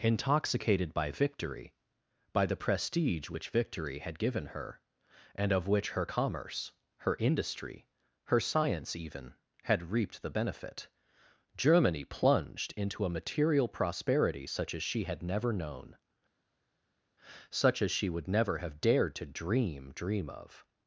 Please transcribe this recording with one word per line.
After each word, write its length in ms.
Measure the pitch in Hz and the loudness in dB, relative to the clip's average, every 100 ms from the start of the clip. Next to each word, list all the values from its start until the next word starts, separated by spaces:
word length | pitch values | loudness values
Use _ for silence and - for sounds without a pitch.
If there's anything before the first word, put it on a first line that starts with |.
Intoxicated 920 | 113 113 135 151 - - - 95 85 | 4 2 2 0 0 -2 2 2 2
by 160 | 80 76 | -2 -4
victory, 640 | - 143 - 78 60 57 _ _ _ _ _ _ | 0 -2 0 -8 -8 -12 _ _ _ _ _ _
by 140 | 101 95 | 2 2
the 80 | |
prestige 760 | 98 - 95 - 175 151 82 - | 0 0 0 0 0 0 0 -4
which 200 | 82 - | -8 -2
victory 500 | 113 117 - 78 69 | 0 0 -4 -6 -6
had 180 | 82 78 | -8 -2
given 300 | 110 95 73 | -2 -2 -6
her, 340 | 76 55 - _ _ _ - - | -10 -10 -14 _ _ _ -20 -16
and 180 | - 101 | -2 2
of 140 | 95 90 | 2 4
which 240 | 104 - | 2 2
her 160 | - 87 | -2 -2
commerce, 680 | - 131 78 - - - _ _ _ | 0 -2 -2 -8 -10 -12 _ _ _
her 180 | - - | -2 2
industry, 720 | 117 160 - - 62 - _ _ _ _ | 2 2 0 -6 -10 -12 _ _ _ _
her 140 | - 120 | 2 2
science 560 | - 160 156 85 71 | 4 0 2 0 -4
even, 380 | 85 80 71 62 - _ _ | -8 -8 -10 -14 -16 _ _
had 280 | - 101 85 | 0 0 2
reaped 300 | 113 101 - | 0 0 -4
the 80 | 80 | -4
benefit, 580 | 87 110 - - - - _ _ _ _ _ _ - | -2 -2 -4 -12 -12 -16 _ _ _ _ _ _ 2
Germany 480 | 135 175 113 78 | 6 6 6 2
plunged 680 | 69 - 127 123 69 50 - - | -8 2 4 4 0 -8 -8 -4
into 260 | 101 - | -4 0
a 60 | 95 | 0
material 580 | 85 - - 156 143 120 | 0 -2 0 2 2 0
prosperity 800 | - 90 85 - 143 101 71 67 | 0 -2 0 0 2 2 0 -6
such 300 | - 85 85 | -6 -4 -4
as 80 | |
she 220 | - 117 90 | -4 -2 -2
had 180 | 80 | -4
never 280 | 85 101 120 | -2 0 0
known, 440 | 104 78 65 - - _ _ _ _ _ _ _ _ _ _ _ _ - - - | -2 -4 -8 -14 -20 _ _ _ _ _ _ _ _ _ _ _ _ -20 -20 -10
such 320 | - 131 - | 2 2 4
as 100 | 95 | 0
she 160 | - 95 | 0 -2
would 200 | 85 78 | -2 0
never 320 | 104 110 80 | 2 2 -2
have 200 | 82 76 | -4 2
dared 340 | 113 135 87 - | 4 4 2 -2
to 100 | 76 | -10
dream 680 | 71 85 120 104 71 69 | -6 0 0 0 -4 -12
dream 360 | - 87 104 76 | -6 -2 -2 -4
of. 340 | - - - _ _ | -8 -16 -20 _ _